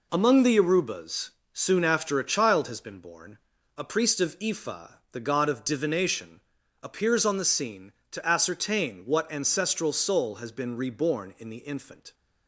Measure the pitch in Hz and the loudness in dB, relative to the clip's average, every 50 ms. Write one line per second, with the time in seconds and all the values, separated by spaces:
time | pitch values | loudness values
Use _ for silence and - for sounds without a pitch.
0 | _ _ - 175 208 240 269 269 254 247 233 214 185 170 185 185 147 110 101 87 | _ _ 0 4 6 8 8 8 8 8 6 6 6 6 4 4 4 0 -8 -10
1 | 80 82 - - - - _ _ _ _ _ - - - 190 180 170 160 160 156 | -10 -8 -8 -8 -8 -8 _ _ _ _ _ -2 2 2 4 4 4 4 2 2
2 | - - 147 135 127 - - 196 220 226 202 160 131 - 120 101 - 110 98 92 | 0 -2 -2 -2 0 0 0 2 4 4 4 4 0 -2 -8 -10 -12 -14 -16 -14
3 | 87 87 85 82 82 98 107 _ _ _ _ _ _ _ _ - 143 - - 208 | -16 -18 -18 -18 -18 -20 -20 _ _ _ _ _ _ _ _ -12 -12 -2 0 2
4 | 240 - - - 180 156 147 - 208 220 202 - - 127 98 85 82 - - _ | 2 2 2 2 0 -2 -2 -4 -4 -4 -4 -4 -6 -10 -10 -10 -14 -20 -20 _
5 | _ _ - 127 113 135 143 147 147 147 139 110 - - 151 131 143 151 156 170 | _ _ -12 -6 -2 0 2 2 2 2 0 -2 -4 -4 -4 -2 -2 -2 -2 -2
6 | 190 170 - - 92 82 85 - _ _ _ _ _ _ _ _ - - - - | -2 -2 -4 -6 -8 -14 -20 -20 _ _ _ _ _ _ _ _ -18 -16 -8 -2
7 | 202 226 233 214 - 214 196 196 175 - - - 143 117 101 92 92 101 _ _ | 0 0 2 2 2 0 0 0 0 0 0 0 -2 -6 -8 -14 -18 -20 _ _
8 | _ _ - 165 - 165 170 156 - - 175 - - - 214 214 175 127 98 90 | _ _ -12 -6 0 0 2 2 2 -2 -2 -4 -4 -2 0 -2 -2 -4 -6 -10
9 | 92 117 147 160 156 - 156 143 143 - - 196 185 175 - - 165 151 139 - | -2 0 0 0 0 -2 -6 -2 -2 0 0 0 0 -2 -2 -2 -2 -2 0 0
10 | - - 196 175 131 110 101 101 120 117 104 127 127 123 120 117 131 131 113 104 | 0 2 2 0 0 0 -6 -8 -12 -10 -8 -6 -6 -6 -4 -4 -6 -6 -2 -2
11 | 151 170 147 107 95 95 104 - 113 110 110 123 - 143 143 135 - - - - | 0 0 0 -2 -6 -12 -16 -16 -14 -12 -12 -12 -10 -8 -8 -8 -10 -12 -18 -20
12 | _ - _ _ _ _ _ _ _ | _ -20 _ _ _ _ _ _ _